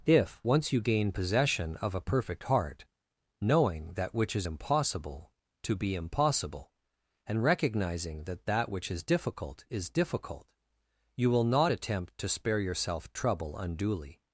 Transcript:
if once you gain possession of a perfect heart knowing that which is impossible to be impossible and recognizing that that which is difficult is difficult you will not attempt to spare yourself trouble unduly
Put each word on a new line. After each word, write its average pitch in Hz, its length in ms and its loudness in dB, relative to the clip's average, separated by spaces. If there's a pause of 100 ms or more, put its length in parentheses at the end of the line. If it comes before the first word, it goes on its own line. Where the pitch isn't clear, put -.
if 156 380 4
once 143 300 4
you 123 80 4
gain 107 300 2
possession 92 680 0
of 101 160 -2
a 92 80 -2
perfect - 440 -2
heart 92 400 0 (560)
knowing 95 540 2
that 92 200 -4
which 110 220 0
is 90 100 -2
impossible 80 880 -4 (300)
to 110 120 -2
be 98 200 -2
impossible 85 760 -2 (540)
and 110 180 0
recognizing 87 800 0
that 92 200 -8
that 110 240 0
which 95 220 -6
is 87 120 -4
difficult - 680 -2
is 95 180 -6
difficult - 640 -4 (640)
you 123 160 4
will 120 140 4
not 139 280 4
attempt 101 480 -4
to 98 100 -4
spare 110 300 0
yourself 90 540 -4
trouble 82 440 -2
unduly 87 640 -4 (120)